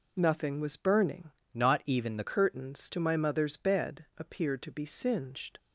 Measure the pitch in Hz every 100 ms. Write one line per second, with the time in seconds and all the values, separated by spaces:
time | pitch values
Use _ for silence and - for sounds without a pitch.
0 | _ - 165 156 147 143 151 - 190 208
1 | 180 - 151 _ _ 117 123 147 - 127
2 | 117 107 104 - 196 131 131 139 - 180
3 | 160 160 156 147 151 - 190 190 - 143
4 | - - 165 - 156 135 156 151 147 -
5 | 247 214 131 135 - - _